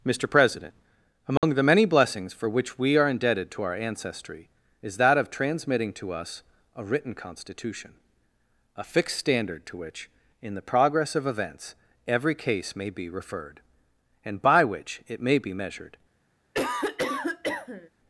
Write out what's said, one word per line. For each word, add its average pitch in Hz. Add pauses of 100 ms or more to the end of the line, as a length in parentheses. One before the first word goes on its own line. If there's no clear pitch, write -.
Mister -
President: 120 (540)
Among 139
the 135
many 175
blessings 123
for -
which 123
we 135
are 147
indebted 113
to -
our 90
ancestry 95 (320)
is 104
that 127
of 127
transmitting 135
to 95
us 85 (340)
a 117
written 120
Constitution; - (840)
a 104
fixed -
standard 107
to -
which, 80 (320)
in 104
the 95
progress 143
of 139
events, 101 (320)
every 127
case 110
may 98
be 90
referred, 85 (640)
and 101
by 160
which 98
it 117
may 131
be 104
measured. 92 (2000)